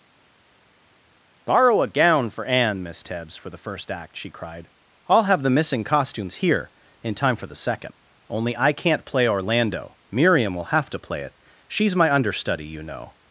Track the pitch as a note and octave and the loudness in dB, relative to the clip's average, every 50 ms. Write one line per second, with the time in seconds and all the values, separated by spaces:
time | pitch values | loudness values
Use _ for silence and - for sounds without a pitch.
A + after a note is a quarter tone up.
0 | _ _ _ _ _ _ _ _ _ _ _ _ _ _ _ _ _ _ _ _ | _ _ _ _ _ _ _ _ _ _ _ _ _ _ _ _ _ _ _ _
1 | _ _ _ _ _ _ _ _ _ - C#3 A3+ B3+ B3 A3+ F#3 C#3+ A2 - C#3 | _ _ _ _ _ _ _ _ _ 2 4 4 6 6 4 4 2 0 2 4
2 | D#3+ F3 E3 D3 B2 G#2+ - - G#2 A#2+ B2+ B2+ B2 A2 G2+ F#2+ F2+ E2+ E2 - | 6 6 6 4 2 -2 -4 -6 -2 0 2 4 4 2 0 -2 -6 -8 -8 -10
3 | - - F#2 E2+ E2 D#2+ - - - F#2 E2+ - - G#2+ G2 F2+ - - F#2+ F2 | -10 -8 -8 -8 -8 -12 -16 -14 -14 -14 -14 -12 -10 -10 -10 -10 -8 -8 -8 -10
4 | E2 - _ - - F#2+ - - F2 E2 E2 E2+ E2+ _ _ _ _ _ _ _ | -10 -14 _ -14 -14 -14 -12 -12 -12 -12 -12 -14 -16 _ _ _ _ _ _ _
5 | _ - F#3 A3+ G#3 G3 G3 D#3 C3 C3+ B2+ D3 D#3+ - - A#2 G#2 - D3+ D3 | _ 4 4 4 6 4 2 2 4 2 4 4 2 2 0 -2 0 0 0 0
6 | C3 - - - G2+ F2+ - - - F3+ C3+ F2 C2 - _ _ _ _ _ _ | 0 -2 -4 -6 -6 -6 -6 -2 2 2 2 2 0 -8 _ _ _ _ _ _
7 | - A#2 G#2+ - C#3 C3 A#2+ - G2 D2+ D2+ - - B2 A2 - - - - _ | -8 -6 -4 0 0 0 0 -2 -6 -10 -8 -4 -4 -4 -4 -4 -8 -18 -18 _
8 | _ _ _ _ _ _ A2+ A2 A2+ A#2+ A#2 G#2 B2+ D3 D3 - - F3 D#3 - | _ _ _ _ _ _ -6 -4 -2 -4 -2 2 2 2 2 2 0 0 0 0
9 | - - - C3 B2 A#2 G#2 G2 F#2 G2+ A2+ A#2+ A#2 G#2+ E2+ D2+ B1 - - _ | -2 -4 0 0 2 2 2 0 0 0 0 2 2 0 -2 -6 -8 -12 -18 _
10 | _ _ - A#2+ D#3 F#3 F3+ C#3+ A2+ G2+ F#2 F2 E2+ - D3+ D#3 D3 - - - | _ _ -2 2 4 4 4 4 2 0 -2 -4 -4 0 -2 -2 -2 -2 -8 -10
11 | - - E2+ D2+ C#2 C2+ _ _ _ _ _ _ _ _ - - G#3+ G#3 F#3 F3+ | -8 -8 -8 -8 -8 -10 _ _ _ _ _ _ _ _ -2 0 0 0 2 2
12 | E3+ D#3 C#3+ C#3 B2 G#2 F#2 - - A2+ F2+ D2+ D2+ D#2 D#2 D#2 D#2 D#2 C#2+ B1 | 2 4 4 2 2 0 -2 -2 -2 -4 -4 -4 -6 -12 -12 -12 -12 -12 -12 -12
13 | A#1 - _ _ _ _ | -14 -16 _ _ _ _